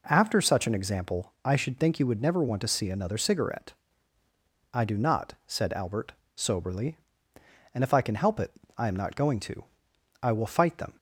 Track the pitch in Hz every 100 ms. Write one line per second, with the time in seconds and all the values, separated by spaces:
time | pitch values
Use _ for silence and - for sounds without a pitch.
0 | - 151 214 214 - 127 120 104 95 98
1 | 90 90 - _ 131 139 - 123 160 156
2 | 131 107 143 180 135 104 120 - 101 95
3 | 90 110 - 190 110 - - - _ _
4 | _ _ _ _ _ _ _ 123 110 104
5 | 143 120 - - _ - 104 - 90 104
6 | - - _ - - 95 90 90 131 160
7 | _ _ _ - _ - _ 143 131 139
8 | - 104 202 214 98 - - - 113 92
9 | 95 - 147 113 - - - _ _ _
10 | _ _ 123 110 113 - 170 - - _